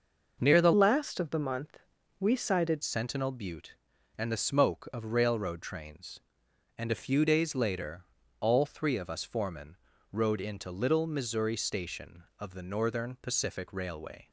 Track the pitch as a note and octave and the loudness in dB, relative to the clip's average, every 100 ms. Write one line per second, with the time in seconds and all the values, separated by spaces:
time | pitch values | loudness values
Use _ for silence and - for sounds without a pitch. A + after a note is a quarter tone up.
0 | _ _ _ _ C3 E3+ E3+ G3+ G3 C#4+ | _ _ _ _ 6 8 8 8 6 6
1 | C#4+ - E3 D#3 C#3 B2+ D3+ - _ _ | 0 -6 -2 -2 -2 -4 -6 -16 _ _
2 | _ _ G3 B3 - F#3 E3 D3+ - A2+ | _ _ 0 2 2 2 2 0 -2 -2
3 | A#2+ C#3 C3+ B2+ G2 D#2+ - - _ _ | -2 -2 -2 -2 -6 -6 -10 -20 _ _
4 | _ - A#2 A2+ - C3+ B2 F2 - A#2+ | _ -6 -4 -2 0 4 2 2 -10 -8
5 | A2 A#2 A#2+ A#2 F#2+ E2+ - F2 D2+ D#2 | 0 2 4 2 -2 -4 -8 -10 -10 -16
6 | - - _ _ _ _ _ - A2+ A#2 | -16 -18 _ _ _ _ _ -8 -4 -4
7 | - C3+ D3+ D#3 E3 C3 A2 F2+ D2+ F2 | 0 2 4 2 2 0 0 -2 -6 -10
8 | - _ _ _ G#2+ B2 C#3+ - D3+ A2+ | -18 _ _ _ 4 4 2 -2 -2 -2
9 | E2+ D#2+ - A#2 G2 D#2+ D2 F2 _ _ | -4 -8 -6 -4 -4 -6 -14 -18 _ _
10 | _ G#2 A2 G#2+ G2+ G2+ - F2+ B2+ D#3+ | _ 0 0 0 -4 -6 -8 -2 2 2
11 | E3 D3+ A#2+ A2 A2 A2+ - G2+ F2 - | 2 -2 -2 -2 0 -2 -2 -4 -4 -8
12 | D2+ E2+ E2+ _ G2+ F#2 F2+ G2+ A2+ A#2 | -12 -16 -20 _ -10 -8 -6 -2 0 -2
13 | A#2+ B2+ - - F#2+ - F#2 F#2+ F2+ D#2+ | -6 -8 -4 -2 -2 -6 -6 -6 -4 -6
14 | D#2 - - | -10 -14 -18